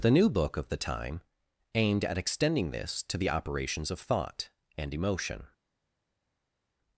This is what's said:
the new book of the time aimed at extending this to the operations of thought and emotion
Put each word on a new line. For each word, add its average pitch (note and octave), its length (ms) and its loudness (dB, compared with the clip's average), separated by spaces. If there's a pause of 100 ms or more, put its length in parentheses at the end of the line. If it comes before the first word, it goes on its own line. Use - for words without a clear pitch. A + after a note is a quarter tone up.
the A#2+ 160 8
new G3+ 140 6
book E2 260 2
of D#2 120 -6
the - 80 -2
time B1+ 440 -6 (540)
aimed G#2 300 4
at F2+ 120 -2
extending A#2+ 540 0
this - 320 -6
to - 140 -6
the F2 120 0
operations C#2+ 640 -4
of F2+ 80 -6
thought - 500 -4 (280)
and D2 160 -4
emotion E2+ 540 -4 (1500)